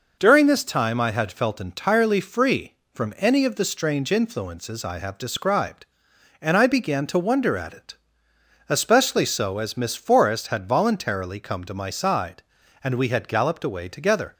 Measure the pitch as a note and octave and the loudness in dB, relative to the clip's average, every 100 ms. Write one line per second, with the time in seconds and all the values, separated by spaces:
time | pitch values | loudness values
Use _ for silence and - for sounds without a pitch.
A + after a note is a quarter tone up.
0 | _ _ G3+ D4 C#4+ C#4+ - D3 A2+ A#2+ | _ _ 6 8 6 2 0 -2 0 0
1 | A#2 G#2+ G#2 - A2+ - F#2 - - A3 | 0 0 -4 -2 -4 -2 -10 -4 0 2
2 | A3+ G3+ - - C4 C#3+ - _ _ - | 2 0 -2 0 0 0 -4 _ _ -8
3 | G#2+ - G#3 C#4 C4 G#3+ F#3 - D#3+ C#3+ | -8 0 2 2 0 -2 -4 -2 -2 -2
4 | C#3 G#3 A3+ - F2+ E2 - A2 F2+ F2 | 0 0 0 -4 -8 -10 -10 -8 -8 -8
5 | G2 F#2+ B2 - F#3+ G3 F#2+ - - _ | -8 -8 -8 -4 0 0 -2 -8 -20 _
6 | _ _ _ _ D#3 F#3 B3+ C4+ D#3+ C#3 | _ _ _ _ 0 4 4 2 0 -2
7 | D3 F3+ F3+ C4+ A#3+ G2+ E2 - - - | 0 0 2 0 0 -2 -6 -14 -20 -20
8 | _ _ _ _ _ _ - D3 - A#3+ | _ _ _ _ _ _ -4 -2 4 4
9 | C4 A#3 - - G2+ G2 A2 - A#2 - | 4 0 -2 -2 -2 -2 -6 -4 -6 -6
10 | - B3 A#2+ A2+ - A2+ F#2+ C3+ A3 G#3 | 2 4 4 0 -4 -6 0 2 2 -2
11 | - G2 F2+ G2+ - F#2+ F2+ G2 F#2+ - | -4 -4 -6 -10 -8 -8 -6 -8 -8 -4
12 | F#3+ D#3 F2 - _ _ _ _ C3+ B2 | -2 -2 -4 -12 _ _ _ _ -4 -2
13 | B2+ A#2+ - A2 C3+ E3+ D3 F#2 F2+ - | 0 -2 0 0 0 -2 -6 -6 -10 -4
14 | F3 G#3+ G#2 | -2 0 -2